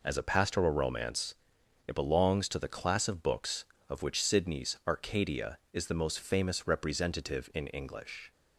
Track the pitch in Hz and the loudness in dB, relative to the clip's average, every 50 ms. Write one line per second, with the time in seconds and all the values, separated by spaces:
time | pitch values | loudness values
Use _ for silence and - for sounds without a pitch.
0 | - 73 69 71 - - - 95 98 - - 101 90 82 73 71 67 65 62 58 | -2 -2 -2 -2 -2 2 4 4 4 4 2 4 4 4 4 4 2 2 0 -2
1 | 58 58 57 - - - - _ _ _ _ _ _ _ _ _ _ - - - | -4 -4 -4 -4 -6 -6 -10 _ _ _ _ _ _ _ _ _ _ -4 -2 0
2 | 71 71 76 87 92 95 95 101 95 - - 87 - - - - - 90 92 110 | 2 4 6 6 8 6 6 4 0 0 -2 -4 -4 -4 -6 -2 0 2 2 2
3 | - - 101 85 - - 64 - - - - - - _ _ _ _ _ 71 - | 0 -2 -2 0 0 0 0 0 -2 -4 -6 -6 -6 _ _ _ _ _ -6 -2
4 | 78 69 - - - - - 101 85 90 78 67 64 - - - _ - 80 - | -2 -2 -2 0 0 4 4 2 2 2 -4 -4 -4 -6 -6 -4 _ -4 -2 -2
5 | - - - 104 98 85 73 60 53 55 - _ _ _ - 87 - - - 82 | -4 -4 0 0 0 0 -2 -4 -4 -8 -10 _ _ _ -6 -6 -4 -2 -2 0
6 | 80 78 - - - - 95 95 95 92 87 - - - 80 - - 78 73 - | 0 -2 -2 -6 -2 0 0 2 2 0 -2 -2 2 0 0 2 2 -2 0 0
7 | 87 87 82 80 73 - 69 65 65 - - 80 71 - - 71 69 64 - - | -2 -2 -2 -4 -4 -4 -4 -4 -4 -4 -6 -6 -6 -6 -8 -8 -8 -8 -10 -10
8 | - - - - - - _ _ _ _ _ | -10 -10 -14 -14 -14 -18 _ _ _ _ _